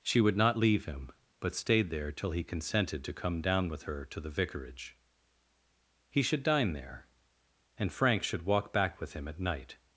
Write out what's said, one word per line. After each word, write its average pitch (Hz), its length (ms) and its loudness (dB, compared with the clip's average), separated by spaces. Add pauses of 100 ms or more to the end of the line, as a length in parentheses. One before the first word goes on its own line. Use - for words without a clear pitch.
She - 200 4
would 104 160 6
not 113 220 4
leave 107 280 4
him, 67 260 -8 (280)
but 90 160 -2
stayed 110 340 2
there 76 220 -4
till 87 200 -4
he 85 120 0
consented 87 640 -2
to - 100 -8
come 85 280 -4
down 92 260 2
with 76 160 -6
her 71 220 -6
to - 140 -10
the 78 100 -8
Vicarage. 73 680 -6 (1120)
He 139 120 2
should 139 220 -2
dine 143 280 2
there, 67 360 -10 (720)
and 98 140 0
Frank 120 300 2
should 85 240 -4
walk 101 260 2
back 98 280 0
with - 140 -8
him 73 140 -8
at 78 120 -10
night. 82 380 -4 (180)